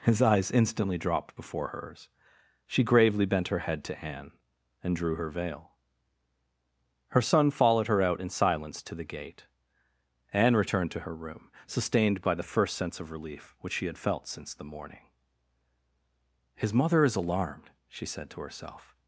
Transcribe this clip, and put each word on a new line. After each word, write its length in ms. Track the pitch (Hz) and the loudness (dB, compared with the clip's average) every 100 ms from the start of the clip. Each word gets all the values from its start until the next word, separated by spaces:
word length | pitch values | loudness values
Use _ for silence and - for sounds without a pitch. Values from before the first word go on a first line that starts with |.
His 180 | - 107 | 4 4
eyes 300 | 120 104 92 | 6 4 4
instantly 460 | 123 113 - 98 90 | 2 2 0 -2 -2
dropped 380 | 87 82 - | 0 -2 -4
before 340 | - - 80 73 | -16 -8 -6 -6
hers. 420 | - 82 - - _ _ _ _ _ _ | -6 -10 -16 -20 _ _ _ _ _ _
She 160 | - | 0
gravely 420 | 117 120 113 104 | 4 6 6 4
bent 240 | 98 98 87 | 2 2 0
her 100 | 87 | -2
head 240 | - 78 | -2 -4
to 200 | - 78 | -6 -8
Anne, 260 | 78 69 71 _ _ _ _ _ | -8 -10 -14 _ _ _ _ _
and 120 | 92 | -4
drew 220 | 85 85 80 | -2 -2 -2
her 120 | 80 | -4
veil. 420 | 80 87 71 80 _ _ _ _ _ _ _ _ _ _ _ _ _ _ | -4 -6 -6 -14 _ _ _ _ _ _ _ _ _ _ _ _ _ _
Her 120 | 127 | 0
son 300 | - 160 147 | 4 4 4
followed 360 | - 120 113 110 | 4 4 4 2
her 140 | 104 | 2
out 200 | 92 87 | 2 0
in 80 | 90 | -6
silence 520 | - 95 80 78 - | 0 2 2 -4 -12
to 120 | - | -12
the 100 | 85 | -12
gate. 420 | 80 78 71 - _ _ _ _ _ _ _ _ _ | -10 -10 -12 -16 _ _ _ _ _ _ _ _ _
Anne 240 | 101 120 | 2 4
returned 360 | 117 95 101 85 | 4 2 0 0
to 80 | - | -4
her 140 | 87 | -8
room, 360 | 82 80 76 - - - | -10 -10 -14 -18 -20 -6
sustained 540 | - - 120 107 92 | -4 0 2 2 2
by 140 | 95 | 0
the 80 | 85 | -2
first 340 | - - 98 - | 0 0 0 -2
sense 220 | 87 - | -6 -6
of 120 | 80 | -10
relief 440 | 80 78 73 - _ | -10 -10 -14 -18 _
which 140 | 92 | -8
she 140 | - 87 | -6 -6
had 120 | - | -4
felt 280 | 104 78 - | -2 -4 -6
since 260 | - 71 | -14 -14
the 120 | - | -14
morning. 440 | 73 76 76 - _ _ _ _ _ _ _ _ _ _ _ _ _ _ _ | -12 -12 -14 -16 _ _ _ _ _ _ _ _ _ _ _ _ _ _ _
"His 180 | - 113 | -4 0
mother 300 | 113 160 165 | 2 4 4
is 120 | 143 107 | 4 2
alarmed," 540 | 87 92 82 76 - _ _ | 0 0 -2 -6 -18 _ _
she 160 | - | -12
said 240 | - - 76 | -10 -8 -10
to 100 | - | -12
herself. 540 | 71 - 80 - - _ | -12 -12 -14 -16 -20 _